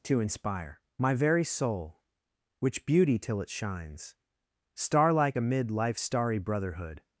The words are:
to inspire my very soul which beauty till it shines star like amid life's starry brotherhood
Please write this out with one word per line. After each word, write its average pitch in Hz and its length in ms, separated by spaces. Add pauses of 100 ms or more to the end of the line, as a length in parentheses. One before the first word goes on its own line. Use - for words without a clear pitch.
to 135 160
inspire 98 640 (160)
my 131 160
very 151 300
soul 101 580 (580)
which - 260
beauty 147 320
till 104 240
it - 80
shines 85 680 (600)
star 156 360
like 147 260
amid 123 360
life's 113 300
starry 120 400
brotherhood 92 640 (180)